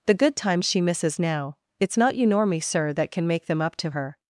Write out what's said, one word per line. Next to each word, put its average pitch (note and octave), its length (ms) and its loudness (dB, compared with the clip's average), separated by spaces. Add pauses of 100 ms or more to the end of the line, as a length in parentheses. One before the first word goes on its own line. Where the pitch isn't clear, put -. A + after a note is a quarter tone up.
The G#3+ 60 4
good C#4+ 220 4
times F3+ 300 0
she - 160 0
misses F3 380 0
now, D3+ 380 -4 (220)
it's - 180 0
not A#3 180 4
you B3 100 2
nor G#3 200 4
me, F3 140 0
sir, D3+ 340 -2
that D#3 180 -2
can E3+ 160 -2
make E3+ 200 -2
them D#3+ 140 0
up D#3+ 160 -2
to D#3+ 140 -6
her. C#3+ 280 -8 (160)